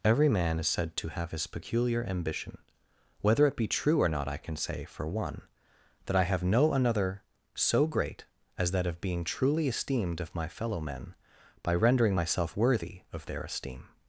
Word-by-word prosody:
"Every 120 +8 +6
man 85 -8 +1
is 80 - -3
said 80 -1 -1
to 80 - -2
have 85 +1 -5
his 80 -1 -2
peculiar 120 0 -1
ambition. 90 -6 -4 0.6
Whether 115 +8 +6
it 140 - 0
be 115 -2 0
true 155 +1 +3
or - - +5
not, 70 -3 -2
I 70 0 -4
can 80 - -7
say, - - -4
for - - -8
one, 105 +7 -4 0.6
that 95 - 0
I 95 - +5
have 90 0 0
no 115 +12 +4
another 105 -8 +1 0.3
so 145 - +4
great 160 - -3 0.3
as 90 -1 +1
that 90 -1 0
of 85 -1 -4
being 90 -3 -2
truly 145 - +1
esteemed 110 -9 -1
of 90 0 -7
my 80 -1 -2
fellow 110 +3 -4
men 70 -5 -8 0.5
by 85 - +1
rendering 115 +1 +4
myself 85 -1 0
worthy 105 -6 +1
of - - -8
their - - -6
esteem. 65 -1 -7
95 Hz, 185 wpm, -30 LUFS, 85-120 Hz, 0.6 s, Every